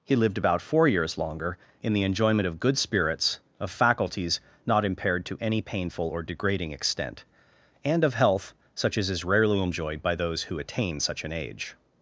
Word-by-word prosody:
He 135 - +2
lived 110 -5 +2
about 85 0 +2
four 160 - +4
years 85 - +1
longer, 80 0 -4 0.2
in 110 - -1
the 100 -1 +2
enjoyment 105 +1 +3
of 80 -2 -6
good 135 +2 +2
spirits, 145 - +2 0.2
of - - -5
faculties 85 -2 +2 0.3
not 105 0 +3
impaired 95 -2 0
to - - -7
any 110 -1 0
painful 90 -5 -4
or 85 +1 -4
degrading 90 0 -2
extent, 70 - -2 0.6
and 160 +3 +2
of 145 -5 +4
health 100 -3 +2 0.2
such - - 0
as 95 -2 +1
is 90 -2 -2
rarely 100 +1 +4
enjoyed 80 -4 -3
by 85 - +1
those 85 -1 -2
who - - -6
attain 75 -5 -3
such - - -1
an 80 - -7
age. 80 -4 -7
95 Hz, 185 wpm, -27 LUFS, 85-110 Hz, 0.6 s, four